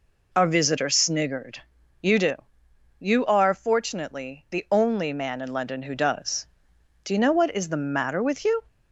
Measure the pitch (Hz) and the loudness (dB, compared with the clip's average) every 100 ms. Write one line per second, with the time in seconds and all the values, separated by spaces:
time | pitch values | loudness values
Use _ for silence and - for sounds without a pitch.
0 | _ _ _ 185 180 170 147 151 139 - | _ _ _ 2 4 4 2 0 0 0
1 | - 156 151 131 120 - _ _ _ _ | 0 0 -2 -4 -10 -18 _ _ _ _
2 | 180 214 175 - _ _ _ _ _ _ | 2 2 2 -2 _ _ _ _ _ _
3 | 185 240 247 208 190 190 233 226 226 196 | 0 2 4 4 4 2 0 0 0 -8
4 | 147 139 131 139 _ 175 - 208 233 220 | -8 -8 -12 -14 _ -8 0 2 2 0
5 | 160 143 135 127 131 131 127 131 135 131 | -2 -2 -4 -4 -4 -4 -4 -8 -8 0
6 | 147 127 - - - _ _ _ _ _ | 0 0 -6 -8 -10 _ _ _ _ _
7 | - 202 247 320 339 202 170 151 143 143 | -4 2 2 2 0 -2 -4 -4 -2 -2
8 | 131 160 254 285 440 453 _ _ _ | -2 -2 -2 -2 -2 -2 _ _ _